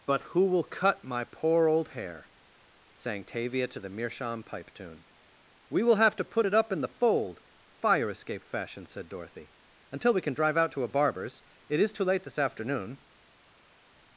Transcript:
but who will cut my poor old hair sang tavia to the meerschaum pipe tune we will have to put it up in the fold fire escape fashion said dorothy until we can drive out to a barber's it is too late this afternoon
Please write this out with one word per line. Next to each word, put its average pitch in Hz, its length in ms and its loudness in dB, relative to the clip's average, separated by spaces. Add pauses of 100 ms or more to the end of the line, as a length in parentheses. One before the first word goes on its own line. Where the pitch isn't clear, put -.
but 139 160 2
who 185 240 2
will 180 180 2
cut - 400 0
my 123 200 -4
poor 165 440 2
old 160 220 2
hair 87 420 -10 (600)
sang 104 320 -8
tavia 123 440 -2
to 123 120 -10
the 98 100 -8
meerschaum 113 540 -6
pipe - 300 -12
tune 82 320 -14 (640)
we 170 140 2
will 233 120 6
have 214 220 4
to - 60 -4
put 226 240 0
it 196 100 2
up 220 160 4
in 170 100 0
the 127 80 -2
fold 135 520 0 (260)
fire 160 420 2
escape 101 340 -6
fashion 95 440 -8
said 90 220 -12
dorothy 85 440 -12 (380)
until 226 220 0
we 190 80 2
can 147 120 -2
drive 156 240 2
out 165 160 2
to 139 100 -4
a 117 60 -2
barber's 113 540 0 (260)
it 151 120 0
is 208 120 2
too - 120 -4
late 185 200 0
this - 140 -8
afternoon 127 600 -4 (1200)